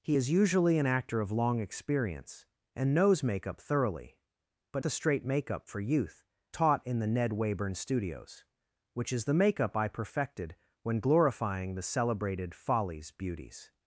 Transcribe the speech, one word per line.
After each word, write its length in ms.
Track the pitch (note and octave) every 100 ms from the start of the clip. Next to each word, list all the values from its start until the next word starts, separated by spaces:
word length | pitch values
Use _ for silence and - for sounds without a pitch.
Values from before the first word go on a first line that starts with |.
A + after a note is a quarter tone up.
He 140 | -
is 160 | C#3+ B2+
usually 480 | F3 G3+ F#3 E3+ D#3+
an 80 | C3+
actor 340 | B2+ - A2+
of 120 | G2+
long 260 | A2 A#2+ A#2+
experience, 880 | G2+ - - C#3+ A2 D2 - - _ _ _ -
and 180 | C3+
knows 300 | D3 G3+ F3+
makeup 360 | B2+ G2 F#2+ E2+
thoroughly, 600 | - D3 A#2+ D#2 B1 _ _ _ _ _ _
but 140 | C3+
the 60 | D#3
straight 360 | - D#3+ C#3 B2
makeup 420 | C#3+ - F#2 -
for 120 | G#2
youth 440 | G#2 D3 G#2 - _ _ _
taught 360 | - D#3+ C#3 -
in 140 | A#2+
the 80 | G#2+
Ned 240 | A#2+ A#2+
Wayburn 440 | G#2 A2 F#2+ G2 F2+
Studios 680 | - C3 F#2+ C2+ A1 - _ _ _ _ _
which 200 | A#2+ A#2+
is 140 | B2 A2
the 80 |
makeup 420 | D3+ G#3 G3+ A2+ A2
I 120 | G#2+
perfected 680 | - G#2+ - C#3 - E2 - _ _
when 160 | A#2 A2+
glorifying 800 | B2+ D#3+ D3+ - G#2+ F#2+ F#2 F#2
the 80 |
celebrated 680 | - C3 A#2+ G#2+ G2+ F#2+ F2+
"Follies" 600 | - - A#2 G2 D#2+ D2+
beauties. 580 | - F#2 E2+ B1 - - _